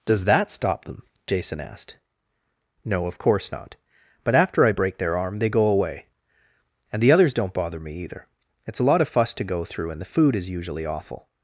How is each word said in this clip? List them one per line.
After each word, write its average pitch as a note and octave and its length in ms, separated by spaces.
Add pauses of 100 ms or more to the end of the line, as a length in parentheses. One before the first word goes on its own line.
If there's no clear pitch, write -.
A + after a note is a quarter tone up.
"Does G2+ 200
that C#3 260
stop - 340
them?" - 180 (240)
Jason F2+ 320
asked. - 380 (880)
"No, F2+ 220
of F2 100
course G#2 340
not. - 240 (480)
But A#2 120
after D#3+ 300
I A2+ 60
break F#2+ 280
their E2+ 200
arm F#2 200
they A2 120
go A2 160
away. F#2+ 400 (880)
And G#2+ 100
the B2 100
others E3 220
don't G2 200
bother E2+ 260
me D#2 160
either. - 320 (380)
It's - 140
a B2+ 40
lot D#3+ 180
of C#3+ 60
fuss A#2 280
to G#2+ 80
go F2+ 200
through E2 260
and D#2 100
the F2 60
food D3 300
is F#2 140
usually F2 360
awful." - 440 (140)